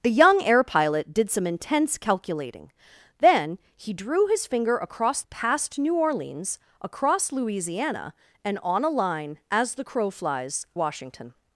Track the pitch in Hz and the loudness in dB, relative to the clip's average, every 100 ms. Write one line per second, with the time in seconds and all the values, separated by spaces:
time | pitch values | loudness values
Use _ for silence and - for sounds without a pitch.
0 | 240 226 339 392 - 240 262 160 151 151 | 2 8 8 8 6 4 4 2 2 0
1 | 156 185 226 214 175 170 - 302 302 - | -2 -2 0 0 -2 -4 -2 0 0 -2
2 | 220 190 - 156 131 87 76 _ _ - | -2 -2 -2 -6 -6 -12 -20 _ _ -20
3 | _ _ 330 294 151 185 _ _ - 180 | _ _ 6 6 0 -8 _ _ -10 -8
4 | 202 339 403 427 - 240 233 240 - - | -2 0 2 0 0 -2 0 -2 -4 -2
5 | 233 285 - - 233 285 - - 294 339 | -2 -2 -8 -6 -2 -2 -4 -4 0 2
6 | 311 247 135 139 190 - _ _ - - | 0 -2 -6 -8 -8 -10 _ _ -12 -2
7 | 277 381 - 269 233 202 170 175 294 147 | 0 0 -2 -4 -4 -4 -4 -4 -4 -6
8 | 73 _ _ _ 208 202 180 185 311 277 | -10 _ _ _ -6 -4 -2 0 0 0
9 | 190 160 147 151 _ 208 240 - 254 254 | -2 -4 -8 -12 _ -2 0 -4 -6 -2
10 | 202 - 165 135 131 - - 175 156 - | -2 -2 -4 -4 -4 -8 -8 -4 -4 -4
11 | 131 - 123 _ _ | -16 -16 -20 _ _